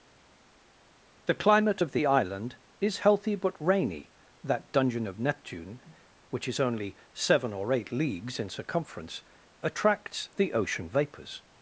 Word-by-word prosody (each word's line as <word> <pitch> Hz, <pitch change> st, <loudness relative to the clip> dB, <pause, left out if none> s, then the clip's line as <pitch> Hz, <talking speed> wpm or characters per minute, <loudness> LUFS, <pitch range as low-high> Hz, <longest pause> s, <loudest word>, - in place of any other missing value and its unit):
The -, -, +2 dB
climate 210 Hz, -2 st, +5 dB
of 165 Hz, -7 st, +1 dB
the 150 Hz, -, +2 dB
island 120 Hz, -3 st, +1 dB, 0.2 s
is 205 Hz, 0 st, 0 dB
healthy 205 Hz, +1 st, +4 dB
but 190 Hz, -1 st, -1 dB
rainy: 150 Hz, -, +1 dB, 0.3 s
that -, -, -3 dB
dungeon 125 Hz, -5 st, +2 dB
of 95 Hz, +3 st, -9 dB
Neptune, 120 Hz, -, -5 dB, 0.5 s
which -, -, -4 dB
is 125 Hz, -, -2 dB
only 115 Hz, -7 st, -1 dB, 0.2 s
seven 125 Hz, -4 st, +3 dB
or 100 Hz, +7 st, -1 dB
eight 120 Hz, -2 st, -3 dB
leagues 125 Hz, -, -3 dB
in 110 Hz, -4 st, -4 dB
circumference, 145 Hz, -, -6 dB, 0.4 s
attracts 210 Hz, -1 st, 0 dB
the 195 Hz, -2 st, +1 dB
ocean 95 Hz, -5 st, -1 dB
vapours. 145 Hz, -, -3 dB
130 Hz, 135 wpm, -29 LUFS, -, 0.5 s, climate